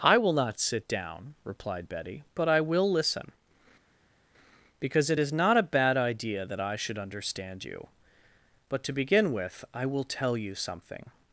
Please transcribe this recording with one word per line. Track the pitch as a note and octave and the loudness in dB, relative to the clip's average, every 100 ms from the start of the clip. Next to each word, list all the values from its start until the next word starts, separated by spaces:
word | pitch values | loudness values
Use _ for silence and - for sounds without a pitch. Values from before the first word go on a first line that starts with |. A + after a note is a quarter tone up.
"I | D#3 A3+ | 8 6
will | G#3+ | 6
not | D3+ A#2+ - | 4 2 -2
sit | - A2+ - | -2 -2 -2
down," | G#2 E2+ E2 A#2 D3 | -4 -4 -10 -14 -12
replied | - G2+ - F2+ F2 | -12 -8 -6 -6 -6
Betty, | E2+ F#2+ A2 - | -8 -8 -10 -10
"but | - E3 | -2 2
I | D#3 | 2
will | D#3 E3+ G3 | 4 2 2
listen, | E3+ D3+ - - _ _ _ _ - _ _ _ _ _ _ _ _ _ _ | 2 0 -4 -8 _ _ _ _ -20 _ _ _ _ _ _ _ _ _ _
because | C3+ D#3 C#3+ | 0 2 2
it | D3+ | 2
is | C#3+ | 2
not | D#3 F#3 A#3 | 2 4 4
a | |
bad | F3+ C#3 C3 C3 | 4 2 4 4
idea | A#2+ A2+ A2+ G2 F#2+ | 0 -2 -4 -4 -4
that | G2 | -4
I | G2 G#2+ | -2 -4
should | - G#2 | -4 -6
understand | G2 G2+ - - F#2+ F#2+ | -8 -8 -8 -8 -10 -10
you. | G2+ - - _ _ _ _ _ _ _ _ | -10 -12 -14 _ _ _ _ _ _ _ _
But | C3+ | -4
to | - | -2
begin | C3+ C3+ G3+ G3+ | -4 4 4 4
with, | A2 F2+ - - | 0 -4 -8 -14
I | A#2+ C3 | -4 -2
will | C#3 | -2
tell | C3 - C3 A#2+ | -4 -2 -2 -2
you | G#2 | -4
something." | G2 - F2+ _ - - _ _ | -8 -8 -10 _ -14 -14 _ _